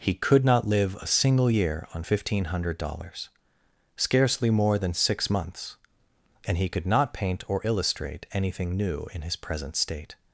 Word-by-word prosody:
He 95 - 0
could 135 +8 +5
not 120 -3 +4
live 100 -2 +1
a - - -13
single 130 -2 +4
year 90 -8 0
on 80 0 -7
fifteen 105 +1 -1
hundred 85 0 -3
dollars - - -8 0.7
scarcely 130 -2 +3
more 105 -1 +3
than 90 -3 -2
six 85 - +1
months, - - -4 0.7
and 100 -4 -1
he 95 0 0
could 90 - -5
not 140 +9 +2
paint 95 -3 -4
or 95 0 -2
illustrate 110 -5 -2
anything 95 -2 -3
new 100 -3 -3
in 90 - -8
his 85 +3 -4
present 75 -3 -7
state. 75 -1 -2
95 Hz, 170 wpm, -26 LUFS, 90-110 Hz, 0.7 s, could